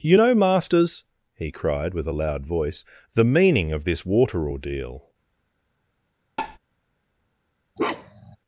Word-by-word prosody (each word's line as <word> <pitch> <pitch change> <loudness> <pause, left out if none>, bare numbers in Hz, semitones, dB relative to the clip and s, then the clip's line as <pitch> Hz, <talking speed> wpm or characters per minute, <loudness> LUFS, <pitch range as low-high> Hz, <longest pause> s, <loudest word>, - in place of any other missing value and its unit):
You 175 +5 +7
know, 235 +4 +6
masters," 180 -4 +3 0.3
he - - -8
cried, 80 +5 -3
with 80 -2 -6
a 80 -2 -4
loud 75 -3 -4
voice, 85 +1 -3 0.3
"the 115 - +5
meaning 130 - +4
of 75 -1 -4
this 85 +1 -3
water 95 - +1
ordeal. 70 -2 -9
85 Hz, 105 wpm, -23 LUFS, -, 0.3 s, You